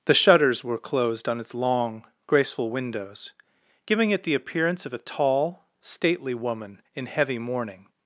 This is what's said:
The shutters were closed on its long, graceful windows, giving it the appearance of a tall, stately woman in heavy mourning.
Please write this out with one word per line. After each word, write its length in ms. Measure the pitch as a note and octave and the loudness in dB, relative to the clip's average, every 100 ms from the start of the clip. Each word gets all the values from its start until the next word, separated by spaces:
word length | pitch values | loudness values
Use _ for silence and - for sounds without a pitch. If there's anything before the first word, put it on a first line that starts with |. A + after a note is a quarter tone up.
The 80 | - | 4
shutters 500 | D3 - E3+ C#3+ A#2 | 6 8 8 6 2
were 140 | A#2+ A#2 | -4 -8
closed 520 | - C#3 A#2+ A2+ - | -2 0 0 -2 -4
on 100 | A#2 | -6
its 140 | A2+ | -6
long, 520 | A#2+ B2+ B2 A#2+ A2 - _ - | -4 0 0 -2 -6 -18 _ 2
graceful 440 | D3 C#3+ - A#2 | 2 2 -2 -4
windows, 640 | B2+ B2+ A2 G2 G#2 - _ _ _ _ _ | -4 -6 -8 -10 -14 -16 _ _ _ _ _
giving 260 | - G#3+ A3 | -2 0 2
it 120 | F#3+ | 0
the 100 | F3+ | 0
appearance 520 | C#3 - E3 E3 F3+ | -2 -2 -2 0 -2
of 80 | C#3 | -6
a 40 | B2 | -10
tall, 720 | - - C#3 C3+ D#3+ F#3 _ _ | -10 0 2 2 0 -4 _ _
stately 520 | - - E3+ F3 C3+ | -14 -2 0 0 -4
woman 480 | A#2+ A#2+ A2+ G#2 G2+ _ | -4 -4 -6 -10 -16 _
in 100 | - | -12
heavy 320 | B2+ - C#3 A#2+ | -6 0 0 0
mourning. 480 | A#2+ B2 A2 F#2+ G2 _ | -4 -4 -4 -10 -20 _